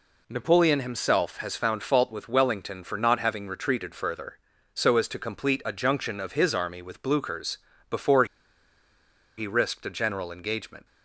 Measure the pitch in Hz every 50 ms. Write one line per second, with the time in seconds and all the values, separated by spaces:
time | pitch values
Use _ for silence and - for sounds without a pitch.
0 | _ _ _ _ _ _ 120 123 - - 170 175 170 165 147 139 123 123 120 -
1 | - - 113 95 87 - - - 113 104 - - - 113 110 104 - - 139 127
2 | 123 - 113 107 - - 117 131 135 127 113 98 90 - 98 92 90 - 107 101
3 | 117 117 120 113 - 113 104 104 101 98 95 - - - 131 117 - 87 - -
4 | - 87 82 78 69 - - _ _ _ _ _ _ _ _ - - 143 120 117
5 | 107 - - 123 - 117 101 - - 139 135 135 - 110 101 95 123 131 139 131
6 | - - 101 101 95 92 - 143 180 160 113 95 87 87 87 90 90 90 90 -
7 | - 131 143 147 - - 85 82 78 - - - _ _ _ _ _ _ - 107
8 | - - 143 131 120 101 _ _ _ _ _ _ _ _ _ _ _ _ _ _
9 | _ _ _ _ _ _ _ - 110 101 101 117 113 - - _ - 101 90 -
10 | 117 110 101 98 90 87 87 87 85 104 110 110 - - - - - _ _ _